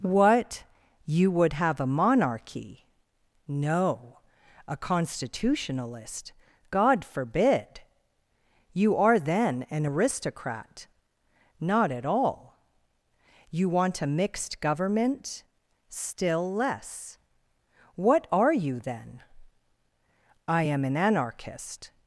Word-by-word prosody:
"What! 200 Hz, +4 st, +4 dB, 0.4 s
you 175 Hz, +4 st, +3 dB
would 170 Hz, -3 st, +3 dB
have 160 Hz, -1 st, 0 dB
a 135 Hz, -, -1 dB
monarchy." 160 Hz, -, 0 dB, 0.6 s
"No." 145 Hz, -3 st, -2 dB, 0.5 s
"A -, -, -6 dB
constitutionalist?" 135 Hz, -, -4 dB, 0.4 s
"God 230 Hz, +5 st, +4 dB
forbid!" 130 Hz, -5 st, 0 dB, 0.9 s
"You 205 Hz, +3 st, +3 dB
are 225 Hz, +4 st, +6 dB
then 165 Hz, -, -1 dB
an 155 Hz, 0 st, -3 dB
aristocrat?" 165 Hz, -, -3 dB, 0.7 s
"Not 205 Hz, +5 st, +2 dB
at 125 Hz, -1 st, -7 dB
all." -, -, -2 dB, 0.9 s
"You 180 Hz, +4 st, 0 dB
want 180 Hz, 0 st, 0 dB
a 150 Hz, -, -2 dB
mixed 180 Hz, +8 st, -3 dB
government?" 200 Hz, -, -1 dB, 0.5 s
"Still 175 Hz, -1 st, -2 dB
less." 235 Hz, +8 st, -5 dB, 0.8 s
"What 265 Hz, -, +4 dB
are 305 Hz, -, +5 dB
you, 140 Hz, -, -2 dB
then?" 120 Hz, 0 st, -11 dB, 1.3 s
"I 165 Hz, +1 st, +2 dB
am 145 Hz, -3 st, 0 dB
an 135 Hz, +1 st, -1 dB
anarchist." 185 Hz, -, -2 dB
175 Hz, 90 wpm, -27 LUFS, 145-205 Hz, 1.3 s, are